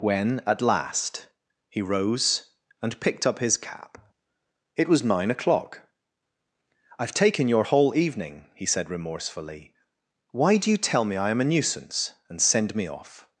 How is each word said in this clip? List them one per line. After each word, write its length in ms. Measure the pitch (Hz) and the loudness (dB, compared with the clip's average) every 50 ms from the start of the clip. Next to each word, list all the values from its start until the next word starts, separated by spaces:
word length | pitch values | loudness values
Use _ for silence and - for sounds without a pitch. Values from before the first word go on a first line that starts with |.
When, 400 | 107 104 98 98 101 113 131 127 - | 2 2 0 2 0 0 -2 -2 0
at 160 | - 107 - 120 | -2 0 2 2
last, 640 | 120 104 85 67 - - - - - - - - _ _ _ _ _ _ _ _ _ | 2 2 2 0 -4 -6 -6 -6 -6 -10 -12 -18 _ _ _ _ _ _ _ _ _
he 140 | - 110 98 | -4 -4 -2
rose 680 | 92 98 98 98 104 117 127 - - - - - _ _ _ _ _ _ _ | 0 0 0 0 0 0 0 0 -2 -2 -2 -6 _ _ _ _ _ _ _
and 180 | - 113 - - | -6 -6 -6 -2
picked 280 | - 175 - - - | -2 -2 -2 0 -2
up 100 | 131 113 | -2 0
his 180 | - 123 117 107 | 0 0 -2 -2
cap; 440 | - - - - - - - - - _ _ _ _ _ _ _ _ _ _ _ _ _ _ _ | -2 -4 -14 -14 -16 -18 -20 -20 -20 _ _ _ _ _ _ _ _ _ _ _ _ _ _ _
it 140 | - 160 156 | -2 4 4
was 140 | 175 135 117 | 4 4 4
nine 260 | 117 98 90 92 107 | 2 0 2 2 0
o'clock. 520 | 123 - - 175 156 82 - - - - - _ _ _ _ _ _ _ _ _ _ _ _ _ _ _ _ _ _ _ _ _ - | -2 0 2 2 2 2 0 -6 -18 -20 -20 _ _ _ _ _ _ _ _ _ _ _ _ _ _ _ _ _ _ _ _ _ -8
"I've 160 | - 123 - - | -8 -8 -4 0
taken 340 | - 196 214 214 - 135 | 2 2 2 4 2 2
your 180 | 120 117 110 104 | 4 4 2 4
whole 300 | - 147 143 143 135 - | 4 4 4 4 4 4
evening," 500 | 151 170 160 131 107 85 73 73 76 73 _ _ | 2 0 0 -2 -6 -8 -8 -10 -16 -20 _ _
he 100 | - 95 | -6 -4
said 240 | - - 92 85 85 | -2 -2 -2 -2 -4
remorsefully. 840 | 90 85 85 82 80 80 - - - 85 78 78 78 78 76 - _ _ _ _ _ _ _ _ _ _ _ _ | -6 -6 -6 -6 -6 -6 -8 -8 -8 -10 -10 -10 -12 -14 -16 -20 _ _ _ _ _ _ _ _ _ _ _ _
"Why 260 | - 120 143 185 214 | -2 2 4 4 4
do 140 | 214 196 214 | 4 2 2
you 60 | 214 | 0
tell 280 | 202 - - - 127 113 | 0 0 0 0 0 0
me 120 | 104 98 | 0 -2
I 120 | 95 98 104 | 0 0 0
am 100 | 110 123 | 0 2
a 40 | 127 | 2
nuisance 720 | 143 165 160 - - - - 65 - - - - - - _ _ _ | 2 2 2 2 0 -4 -6 -10 -8 -6 -6 -6 -6 -10 _ _ _
and 120 | 87 85 | -4 0
send 320 | - - - 113 107 101 92 | 0 2 2 2 0 0 -2
me 140 | 110 98 | -4 -4
off?" 400 | 80 71 67 - - - - - _ _ _ | -4 -8 -10 -14 -18 -20 -20 -20 _ _ _